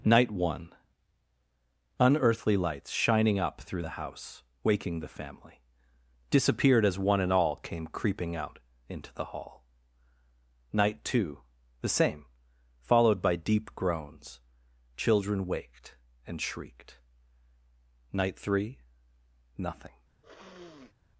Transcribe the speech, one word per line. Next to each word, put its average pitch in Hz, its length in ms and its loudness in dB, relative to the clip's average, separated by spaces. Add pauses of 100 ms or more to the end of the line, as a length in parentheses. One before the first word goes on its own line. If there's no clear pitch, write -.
Night 117 280 6
one: 82 420 -4 (1300)
Unearthly 123 580 4
lights 80 320 -4
shining 110 480 2
up 85 240 -4
through 87 220 -6
the 80 180 -8
house, - 440 -12 (200)
waking 101 380 0
the 82 80 -10
family. - 520 -14 (720)
Disappeared 127 540 4
as 92 120 2
one 98 220 2
and 92 140 2
all 82 240 2
came 82 280 -8
creeping 87 480 -4
out 76 260 -8 (280)
into 80 280 -12
the - 180 -8
hall. - 320 -14 (1040)
Night 104 320 0
two: 87 380 -2 (400)
The - 80 -4
same, - 380 -2 (520)
followed 113 420 4
by 90 140 2
deep 107 400 -2
groans. 78 640 -6 (560)
Children 101 500 0
waked - 520 -10 (280)
and 85 160 -8
shrieked. - 600 -12 (1120)
Night 95 260 0
three: 104 400 -2 (800)
Nothing. - 420 -8 (1200)